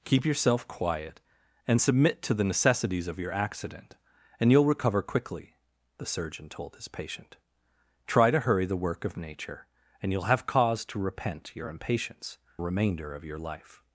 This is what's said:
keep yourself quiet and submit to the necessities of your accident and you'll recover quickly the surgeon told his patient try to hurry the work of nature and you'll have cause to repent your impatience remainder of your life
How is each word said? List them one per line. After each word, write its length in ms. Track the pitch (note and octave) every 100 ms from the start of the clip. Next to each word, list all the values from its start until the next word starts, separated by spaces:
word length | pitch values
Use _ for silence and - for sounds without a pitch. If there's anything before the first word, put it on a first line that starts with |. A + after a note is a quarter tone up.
keep 200 | - C3+
yourself 420 | D3+ C#3+ B2+ A#2+ -
quiet 540 | - E2+ D#2+ D#2 - _ _ _ _ -
and 140 | A#2+
submit 440 | - C3 D3+ -
to 120 | -
the 100 | G#2
necessities 640 | G2 F2+ C3+ A#2+ G2+ F2+ E2+
of 120 | F2
your 140 | F2
accident 640 | F#2+ G#2 - E2 E2 - - _ _ _ _
and 120 | A#2
you'll 120 | C3+
recover 380 | D3 D3 A#2+ G2+
quickly 540 | - A2 - E2+ - _ _ _ _ -
the 100 | -
surgeon 420 | - D#2+ - D#2
told 280 | - D#2 -
his 120 | -
patient 480 | - D#2 - - - _ _ _ _ _ _ -
try 240 | B2 A#2
to 100 | D3
hurry 240 | - F#2+
the 120 | F#2 F#2
work 260 | F2+ E2
of 140 | G2 F2+
nature 500 | D#2+ D2+ - D2 - _ _ _
and 120 | F#2+
you'll 180 | F#2+ F#2+
have 160 | B2 -
cause 380 | C3+ A#2 A2+
to 160 | - G#2+
repent 560 | F#2+ - - D2+ - -
your 120 | D#2+
impatience 720 | D#2+ - A#2+ - - - - _ -
remainder 560 | F2 F#2 G#2+ E2 D2+
of 100 | D2
your 140 | D#2+ D#2
life 420 | D#2+ D#2 - - _